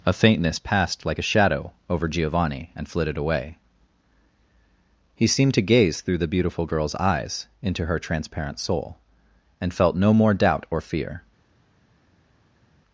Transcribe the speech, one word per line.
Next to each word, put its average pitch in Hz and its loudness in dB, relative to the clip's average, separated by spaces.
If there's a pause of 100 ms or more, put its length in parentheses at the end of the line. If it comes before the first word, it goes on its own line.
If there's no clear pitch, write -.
A 92 0
faintness 85 2
passed - -2
like 80 -4
a - -6
shadow 82 0 (180)
over 85 -2
Giovanni 78 -2
and 76 -10
flitted 78 -4
away; 76 -4 (1600)
he 117 2
seemed 135 2
to 120 4
gaze 98 4
through 87 -2
the 80 -2
beautiful 87 -2
girl's 78 -2
eyes 82 -4 (140)
into 92 -4
her 80 -2
transparent 78 -8
soul, - -6 (640)
and 92 -4
felt 90 2
no 101 4
more 110 6
doubt 90 2
or 80 -2
fear. - -8 (1700)